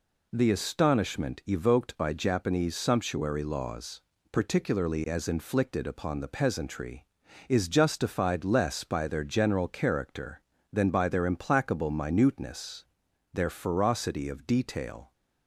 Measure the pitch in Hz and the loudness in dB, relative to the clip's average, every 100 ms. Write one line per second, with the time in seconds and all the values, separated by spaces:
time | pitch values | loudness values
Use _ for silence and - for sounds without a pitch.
0 | _ _ _ 120 120 95 - - 156 131 | _ _ _ 2 4 4 -2 2 4 4
1 | 95 - 69 64 - 95 107 123 - - | 2 -2 -4 -6 -2 2 4 4 2 -4
2 | 78 78 98 90 - 90 87 - - 120 | -2 0 0 0 0 0 0 0 2 2
3 | - 82 76 73 76 73 62 58 - - | 0 -4 -2 -2 -2 -4 -4 -8 -12 -16
4 | _ _ _ - - 180 - 104 85 78 | _ _ _ -2 0 -2 0 0 0 0
5 | 78 82 82 85 - 131 131 - 67 - | -2 -4 -2 -4 0 -2 0 -4 -6 -8
6 | 80 71 69 - 139 90 71 - 62 64 | -6 -6 -8 -2 -2 -2 -8 -10 -12 -12
7 | _ _ _ - - 127 87 143 156 - | _ _ _ -20 0 0 4 4 4 2
8 | 120 - 92 90 95 123 80 - - 85 | -2 0 0 0 2 2 2 -4 -4 -2
9 | 78 78 73 107 107 95 90 - 139 76 | -2 -2 0 2 4 2 -2 -2 0 0
10 | 64 - 64 71 _ _ _ 104 98 92 | -4 -10 -12 -14 _ _ _ 0 2 2
11 | 90 92 87 85 - 139 - 85 78 76 | 2 2 0 0 2 0 2 -2 -2 -2
12 | 73 87 135 - 65 - - - _ _ | 0 4 4 2 -12 -10 -14 -16 _ _
13 | _ _ _ 92 85 - - 87 104 117 | _ _ _ -2 -2 -2 -2 2 2 0
14 | - 76 69 71 - 123 - - 62 57 | -4 -4 -6 -8 0 0 0 -6 -8 -12
15 | - _ _ _ | -18 _ _ _